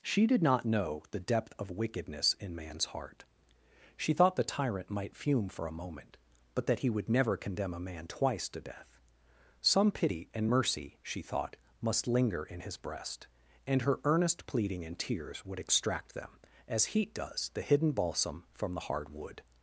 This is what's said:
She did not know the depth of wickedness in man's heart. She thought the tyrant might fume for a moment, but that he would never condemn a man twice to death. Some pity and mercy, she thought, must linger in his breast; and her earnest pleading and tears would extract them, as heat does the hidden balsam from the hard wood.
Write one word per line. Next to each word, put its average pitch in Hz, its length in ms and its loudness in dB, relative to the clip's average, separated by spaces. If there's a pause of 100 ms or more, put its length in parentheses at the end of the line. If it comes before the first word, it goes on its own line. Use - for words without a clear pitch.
She - 240 4
did 226 160 4
not 131 240 6
know 90 460 2
the - 80 -2
depth 113 400 0
of 95 100 -6
wickedness 87 720 -2
in 90 160 -6
man's 80 300 -6
heart. - 380 -10 (720)
She - 180 0
thought 180 220 6
the - 80 2
tyrant 113 460 -2
might 101 260 -4
fume 127 320 2
for 85 200 -4
a 78 60 -4
moment, 82 440 -10 (380)
but 127 100 0
that 123 140 2
he 135 100 0
would 104 180 0
never 117 300 2
condemn 92 360 -2
a 85 60 -6
man 85 280 -8
twice 123 420 0
to 78 120 -10
death. - 380 -16 (600)
Some 208 300 6
pity 92 420 0
and 110 180 0
mercy, 120 540 0
she - 180 -6
thought, - 360 -4 (240)
must 113 260 0
linger 117 380 2
in 87 160 -10
his - 160 -8
breast; - 500 -10 (400)
and 135 160 2
her 127 220 2
earnest 165 420 2
pleading 95 380 -2
and 82 120 -8
tears 76 480 -6
would 95 140 -6
extract - 560 -2
them, - 240 -12 (300)
as - 260 0
heat 214 180 2
does - 420 -6
the 98 80 -4
hidden 147 280 6
balsam 85 640 -2
from 90 200 -4
the 90 120 -4
hard 73 220 -2
wood. 76 340 -10 (200)